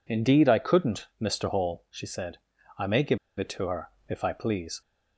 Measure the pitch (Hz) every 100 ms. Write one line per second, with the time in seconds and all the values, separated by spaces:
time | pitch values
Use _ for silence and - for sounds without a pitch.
0 | - 113 117 143 143 110 - 185 147 95
1 | - _ 104 - 95 98 87 85 _ -
2 | 101 - 87 - _ _ _ - 98 113
3 | 147 123 _ - - - 90 87 82 _
4 | _ 107 92 - 117 101 82 - _ _
5 | _